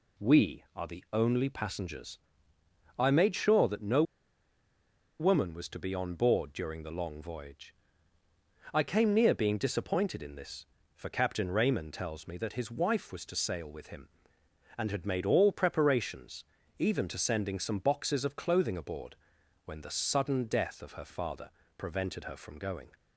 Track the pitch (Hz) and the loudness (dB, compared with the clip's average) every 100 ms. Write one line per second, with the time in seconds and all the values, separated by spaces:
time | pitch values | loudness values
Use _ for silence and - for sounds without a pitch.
0 | _ _ 104 147 92 64 _ 92 85 87 | _ _ 6 6 6 -2 _ -10 -8 -8
1 | _ 110 117 123 135 135 101 - 90 71 | _ 2 2 2 0 -2 -4 -4 -6 -8
2 | - - _ _ _ _ _ _ _ - | -12 -18 _ _ _ _ _ _ _ 0
3 | 131 143 202 - - 220 117 101 101 127 | 4 4 4 2 4 6 4 0 0 2
4 | 165 _ _ _ _ _ _ _ _ _ | 2 _ _ _ _ _ _ _ _ _
5 | _ - 165 180 90 82 - 90 95 92 | _ -2 2 4 2 -6 -10 -6 -4 -4
6 | 90 85 123 101 73 - 85 80 78 82 | -4 2 4 4 0 -6 -6 -6 -6 -4
7 | 85 76 78 80 71 71 - _ _ _ | -6 -6 -8 -10 -12 -16 -20 _ _ _
8 | _ _ _ _ _ _ - 156 156 202 | _ _ _ _ _ _ -4 -2 0 2
9 | 220 208 226 117 107 104 135 - - 160 | 4 6 4 4 2 2 0 -2 0 0
10 | 202 78 73 71 - - - _ _ _ | 0 -4 -10 -10 -12 -14 -18 _ _ _
11 | 92 - 123 - 92 98 127 110 78 - | -8 -2 -2 0 0 2 2 0 -4 -6
12 | 87 80 - 87 107 - 110 117 185 226 | -6 -6 -10 -6 -4 -4 -6 -2 0 0
13 | - 113 - - - 87 78 76 - 78 | -4 -12 -8 -6 -4 -4 -4 -10 -12 -14
14 | - _ _ _ _ _ _ - 107 98 | -14 _ _ _ _ _ _ -6 -4 -2
15 | 90 92 90 147 202 - 175 - 147 131 | 0 0 4 6 6 4 0 4 4 4
16 | - 67 58 - - _ _ - 202 170 | 0 -10 -14 -18 -18 _ _ -2 0 0
17 | 92 92 - 113 101 95 - 104 135 143 | -2 -2 0 0 0 -4 -2 0 2 0
18 | - 139 135 - - 180 139 92 78 78 | -2 -2 -2 -4 2 2 2 -2 -4 -8
19 | 64 - _ _ _ _ - 78 76 - | -8 -16 _ _ _ _ -12 -10 -8 -6
20 | - 139 135 131 117 120 92 - 73 - | 0 0 2 0 2 0 0 -6 -12 -12
21 | 76 - 85 67 - _ _ - 92 90 | -10 -6 -4 -6 -12 _ _ -10 -4 -2
22 | 95 - - 67 - 76 98 85 64 _ | -2 -4 -10 -12 -14 -8 -6 -8 -10 _
23 | _ | _